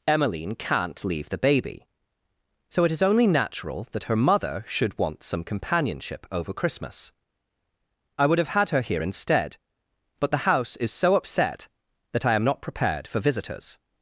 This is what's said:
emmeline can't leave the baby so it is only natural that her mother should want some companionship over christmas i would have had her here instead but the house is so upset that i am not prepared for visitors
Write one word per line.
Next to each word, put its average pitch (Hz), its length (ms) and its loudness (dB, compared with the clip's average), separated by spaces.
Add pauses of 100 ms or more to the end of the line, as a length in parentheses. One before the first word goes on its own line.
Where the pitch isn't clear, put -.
emmeline 113 480 0
can't 92 500 -2
leave 82 240 -2
the 92 80 -4
baby 127 480 0 (840)
so 175 140 2
it 160 80 4
is 160 120 0
only 220 240 4
natural 110 640 0
that - 140 -4
her 113 100 2
mother 110 520 2
should - 300 -2
want 80 260 -2
some 85 200 -4
companionship 104 880 -4
over 90 220 -4
christmas - 580 -4 (1040)
i 143 80 4
would 160 140 4
have 165 100 -2
had 202 200 2
her 135 120 2
here 82 220 -2
instead 98 560 0 (640)
but 143 120 0
the 143 80 0
house 139 380 0
is 120 160 -2
so 180 220 4
upset 147 540 0 (440)
that - 140 0
i 117 80 4
am 107 100 4
not 139 180 2
prepared 78 460 -2
for 113 120 -2
visitors - 580 -2 (240)